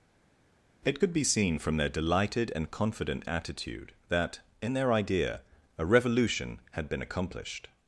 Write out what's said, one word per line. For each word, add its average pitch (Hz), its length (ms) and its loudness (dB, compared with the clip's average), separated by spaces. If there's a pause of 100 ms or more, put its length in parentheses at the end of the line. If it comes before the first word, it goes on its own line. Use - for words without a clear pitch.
(840)
It 139 160 0
could 185 160 2
be 151 120 2
seen 95 360 2
from 78 180 0
their 73 120 2
delighted 90 680 0
and 78 160 -4
confident 90 560 -2
attitude - 680 -8 (180)
that, 87 280 0 (240)
in 123 120 -2
their 131 180 2
idea, 92 480 2 (360)
a 82 80 -4
revolution 113 760 2 (120)
had 80 160 -4
been 67 140 -2
accomplished. - 680 -6 (200)